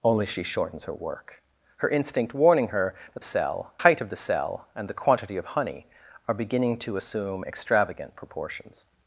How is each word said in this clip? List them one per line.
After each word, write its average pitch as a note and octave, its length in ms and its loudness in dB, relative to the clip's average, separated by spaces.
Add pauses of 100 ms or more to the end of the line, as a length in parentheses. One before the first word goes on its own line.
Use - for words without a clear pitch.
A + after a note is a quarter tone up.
Only A2 220 6
she - 160 -4
shortens E2+ 440 -2
her D#2 80 -6
work, D#2 500 -10 (340)
her - 120 2
instinct C#3 440 0
warning C#3+ 360 6
her F#2+ 260 0 (180)
that - 100 -12
cell - 580 -2
height E3+ 200 6
of G2+ 100 -8
the F2 60 -6
cell D#2+ 580 -2
and G#2+ 120 -8
the - 140 -10
quantity A#2 360 2
of F2 100 -6
honey F2+ 400 -4 (400)
are A2+ 80 0
beginning A#2+ 440 0
to G#2+ 180 -4
assume G2 500 -4
extravagant - 720 0
proportions. - 680 -10 (220)